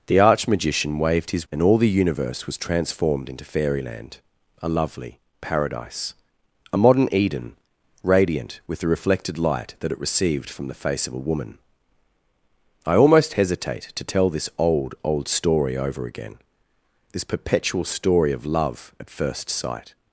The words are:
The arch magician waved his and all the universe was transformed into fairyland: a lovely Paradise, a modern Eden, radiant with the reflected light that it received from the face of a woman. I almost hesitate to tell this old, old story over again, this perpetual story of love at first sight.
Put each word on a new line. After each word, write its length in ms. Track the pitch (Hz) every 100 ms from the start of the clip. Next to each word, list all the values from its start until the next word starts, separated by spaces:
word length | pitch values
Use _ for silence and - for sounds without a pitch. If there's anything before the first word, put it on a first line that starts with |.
| -
The 120 | 92
arch 280 | 104 110 -
magician 500 | 98 78 - 73 76
waved 340 | 80 85 -
his 160 | 90 -
and 100 | 73
all 160 | 87 110
the 180 | 113 98
universe 500 | 90 71 64 64 -
was 120 | -
transformed 680 | - 85 80 - 80 71 65
into 160 | 65
fairyland: 720 | 71 78 76 69 64 55 57 - _ _ _ _
a 80 | 80
lovely 520 | 82 78 - 62 - _ _
Paradise, 720 | - 80 71 60 57 - - - _ _ _ _ _
a 60 | 101
modern 340 | 113 131 131
Eden, 460 | 98 101 71 58 - _ _ _ _
radiant 600 | 90 95 92 73 58 - -
with 140 | 80
the 80 | 85
reflected 500 | 80 95 95 - 80
light 360 | 82 65 55 -
that 120 | 80
it 80 | -
received 500 | - - 92 71 60
from 180 | - 69
the 140 | 64
face 240 | 78 69 -
of 80 |
a 120 | 64 69
woman. 320 | 78 55 53 _ _ _ _ _ _ _ _ _ _ _ _ 78
I 100 | 92
almost 380 | 143 160 151
hesitate 560 | - 92 87 73 58 - -
to 100 | -
tell 240 | 95 95
this 180 | 78 - -
old, 380 | 82 78 65 -
old 240 | - 76 71
story 480 | - 85 80 67 65
over 300 | 69 67 60
again, 300 | 55 53 53 _ _ _ _ _ _ _
this 140 | 95 -
perpetual 580 | 87 - 90 - 95
story 480 | 82 - 95 87 76
of 140 | 65 69
love 480 | 80 73 60 - _
at 120 | -
first 400 | - 73 62 -
sight. 440 | - 64 58 - _ _